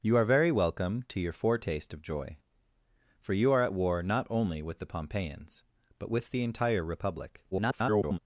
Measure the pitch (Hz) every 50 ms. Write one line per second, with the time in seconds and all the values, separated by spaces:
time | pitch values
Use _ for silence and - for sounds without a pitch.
0 | - 110 117 117 110 107 131 143 160 175 147 104 87 85 - - 92 90 104 123
1 | 123 - - 98 87 85 80 - - 113 117 117 - 90 80 76 - - - 76
2 | 78 - 78 73 69 - 78 - _ _ _ _ _ _ _ _ _ _ _ _
3 | _ _ _ _ _ - 98 98 113 135 135 127 123 - 98 92 92 90 87 87
4 | 87 92 107 127 - - 113 113 113 92 82 78 76 82 82 _ - - - 85
5 | 78 76 - 101 92 76 69 - 76 78 - - _ _ _ _ _ _ _ _
6 | 101 - 113 117 - - - 123 120 117 113 - 120 120 113 95 80 82 82 -
7 | - 98 85 78 - - _ - _ _ 95 95 107 120 - - 110 - 107 104
8 | 95 78 101 85 _